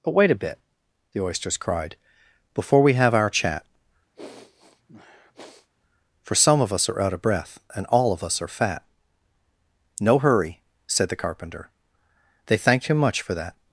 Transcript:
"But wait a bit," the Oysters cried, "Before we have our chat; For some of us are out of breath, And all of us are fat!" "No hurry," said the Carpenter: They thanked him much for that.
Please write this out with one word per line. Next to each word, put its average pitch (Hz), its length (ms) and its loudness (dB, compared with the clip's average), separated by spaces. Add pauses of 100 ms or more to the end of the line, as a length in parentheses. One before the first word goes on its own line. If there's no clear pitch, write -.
"But 160 120 -2
wait 196 160 6
a 131 40 4
bit," - 240 -10 (540)
the 104 80 -4
Oysters 90 360 -4
cried, 82 380 -6 (580)
"Before 139 280 4
we 139 120 4
have 123 200 4
our 107 160 2
chat; 80 360 -4 (2500)
For - 120 -4
some 151 260 4
of 101 120 0
us - 160 -2
are - 120 -4
out 95 140 0
of 87 80 -12
breath, 98 360 -2 (160)
And 95 120 -8
all 120 260 2
of 85 100 -4
us 85 200 -6
are - 160 -12
fat!" 98 260 -2 (1120)
"No 113 200 4
hurry," 110 440 0 (240)
said - 220 -2
the - 140 -6
Carpenter: 85 500 -10 (760)
They 110 100 2
thanked 127 300 2
him 156 100 2
much 139 260 0
for - 120 -6
that. 85 200 -10 (180)